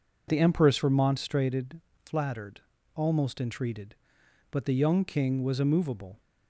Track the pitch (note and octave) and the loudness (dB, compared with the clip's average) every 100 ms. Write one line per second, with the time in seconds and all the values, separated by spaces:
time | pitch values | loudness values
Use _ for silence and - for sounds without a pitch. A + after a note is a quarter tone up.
0 | _ _ - D3+ E3 - D3+ - C#3+ C3+ | _ _ -4 2 2 6 4 6 2 4
1 | C3+ C#3 - C#3+ C3 C3 C3 E3 _ _ | 2 0 -2 -2 0 -2 -8 -16 _ _
2 | - D#3 C#3 A2+ G2+ - _ _ _ - | -6 -4 -4 -8 -12 -16 _ _ _ -4
3 | D#3 D#3 C3+ - A#2+ - B2 G#2+ G2+ - | 0 0 0 -4 -6 -4 -6 -6 -14 -20
4 | _ _ _ _ _ C#3+ C3+ C3 D3+ F3+ | _ _ _ _ _ -4 0 2 2 2
5 | F#3 D3+ C3 C3 B2+ C3 C#3 D#3+ D#3+ G#2+ | 0 -2 0 0 -2 0 2 2 0 -6
6 | F#2+ G#2 _ _ | -12 -18 _ _